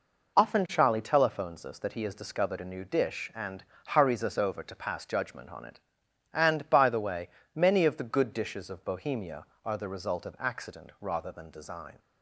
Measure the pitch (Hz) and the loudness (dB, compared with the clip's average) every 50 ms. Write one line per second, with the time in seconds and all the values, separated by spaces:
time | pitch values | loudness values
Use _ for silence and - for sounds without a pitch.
0 | _ _ _ _ _ _ _ - 220 - - 214 185 - - - 147 123 110 110 | _ _ _ _ _ _ _ 4 4 4 2 0 0 2 4 4 4 4 4 0
1 | 110 - - 143 131 113 - - 95 87 85 - - 67 - - - 101 - 113 | 0 4 6 6 6 4 2 -4 -6 -6 -6 -12 -12 -14 -10 -6 -8 -6 -4 -4
2 | 107 101 95 - 104 - - - 101 90 95 90 92 92 92 92 95 98 - 165 | -6 -6 -6 -8 -14 -10 -2 -2 -2 -2 -2 -8 -8 -8 -8 -10 -8 -2 0 0
3 | 113 80 - - - - - 113 107 98 95 95 - _ _ - _ - - 156 | 0 0 -2 -8 -10 -10 -8 -8 -8 -8 -8 -12 -16 _ _ -20 _ 2 4 6
4 | 143 131 120 101 113 104 - - 104 98 87 82 82 - - _ - 110 87 - | 6 6 4 0 -2 -2 0 0 0 0 -2 -6 -12 -14 -14 _ -8 -8 -8 -8
5 | - - 113 101 95 - - 67 62 - 82 55 60 57 - - _ _ _ _ | -8 -4 -2 -2 -2 -4 -10 -16 -16 -14 -14 -14 -14 -16 -18 -20 _ _ _ _
6 | _ _ _ _ _ _ - 156 165 160 156 151 151 _ 160 143 135 123 117 113 | _ _ _ _ _ _ -2 2 2 2 2 0 2 _ 6 8 8 6 4 0
7 | 104 101 90 87 87 - _ - _ _ _ 156 170 185 202 196 170 151 - - | -2 -2 -4 -4 -6 -10 _ -20 _ _ _ 2 4 4 6 6 4 4 2 0
8 | 135 113 - 139 135 113 - 117 104 - - 104 87 - 95 87 _ 101 95 92 | -8 0 2 2 2 2 0 -4 -4 -4 -6 -10 -8 -8 -12 -8 _ -6 -6 -4
9 | - 147 135 117 98 85 73 76 - _ _ _ _ - 107 101 104 95 95 95 | -4 -4 -4 -4 -4 -8 -10 -12 -14 _ _ _ _ -6 -4 -4 -4 -6 -6 -6
10 | 95 104 90 87 - 95 92 - - 127 - - - - 85 85 78 - - _ | -4 -4 -4 -4 -4 -10 -10 -4 -6 -6 -6 -6 -12 -12 -14 -14 -18 -20 -18 _
11 | 101 98 87 82 82 92 85 87 80 82 78 78 76 - 90 85 78 65 - - | -6 -4 -4 -4 -4 -8 -12 -12 -16 -14 -16 -16 -12 -12 -12 -12 -12 -14 -18 -20
12 | _ _ _ _ | _ _ _ _